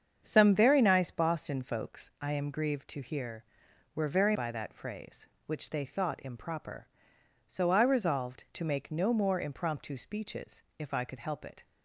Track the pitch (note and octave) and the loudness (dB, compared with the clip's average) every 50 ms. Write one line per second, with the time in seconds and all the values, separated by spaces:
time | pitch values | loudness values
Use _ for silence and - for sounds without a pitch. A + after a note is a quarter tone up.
0 | _ _ _ _ _ - - G#3+ G#3 G#3 G3 F#3+ G#3+ B3+ D4 C#4+ A#3 G3+ F#3 F#3 | _ _ _ _ _ 4 6 8 8 8 8 8 6 6 8 6 6 6 6 4
1 | F3+ - _ - E3 E3 E3+ D#3+ - - C#3+ C3 B2+ - B2 A2+ - - - - | 2 0 _ 0 2 2 0 0 -2 -4 -4 -4 -2 -4 -4 -4 -4 -6 -8 -12
2 | - - _ _ D3 D3 D3 C#3+ C#3+ C#3+ C#3 D#3 D#3 D3+ D3 C3+ - - - D3 | -12 -12 _ _ -4 -2 -2 -2 -2 -4 -2 -2 -2 -2 -2 -4 -6 -8 -8 -8
3 | C3 - D#3 C#3+ B2+ A#2+ A2+ A2+ _ _ _ _ _ _ _ _ _ _ _ - | -6 -4 -4 -4 -4 -6 -8 -12 _ _ _ _ _ _ _ _ _ _ _ -4
4 | D#3 D3 D3 F#3 G3 G#3+ G#3+ G3 A#2+ A#2+ A2+ A#2 G#2+ - - - - B2+ G#2 F#2 | -4 0 2 2 4 4 2 0 -2 -2 -2 -4 -6 -6 -8 -10 -8 -8 -8 -8
5 | - - - - - _ _ _ _ - D#3 C#3+ - - - D3+ C#3 - - G3 | -10 -12 -12 -14 -14 _ _ _ _ -6 -4 -4 -4 -4 -4 -4 -4 -4 -2 -2
6 | F#3+ D#3+ C3 - - C3 A#2+ A2+ - - E3 D3+ _ - - - - _ _ _ | -2 -2 -2 -6 -8 -10 -10 -8 -8 -8 -8 -6 _ -10 -12 -12 -14 _ _ _
7 | _ _ _ _ _ _ _ _ _ - - - F3+ F3 F3+ G3+ A#3 C4 C#4 B3 | _ _ _ _ _ _ _ _ _ -12 -2 0 2 4 4 4 4 4 2 2
8 | F3+ F3 C#3+ C3+ B2 B2+ B2+ - - _ _ - E3 D#3+ D3 C#3 - - D#3 D#3+ | 2 0 0 0 -2 -4 -8 -14 -20 _ _ -4 -2 -2 -2 -2 -4 -4 -2 0
9 | F3+ A3+ A#3+ A3 G3+ G3 F#3+ F3+ - D3 C3+ - - E3 D3+ C#3+ - - C#3 B2+ | 2 2 2 2 2 2 0 0 -2 -4 -4 -2 -2 -2 -2 -4 -6 -8 -8 -8
10 | - _ - G#3+ G#3+ - - - - - - - _ _ _ - D3+ - - B2+ | -8 _ -6 -6 -6 -6 -8 -8 -8 -8 -12 -14 _ _ _ -10 -6 -4 -2 -4
11 | B2 - - - - D#3 D3+ - - - - - - _ _ _ | -4 -4 -10 -10 -6 -8 -8 -6 -8 -14 -16 -16 -20 _ _ _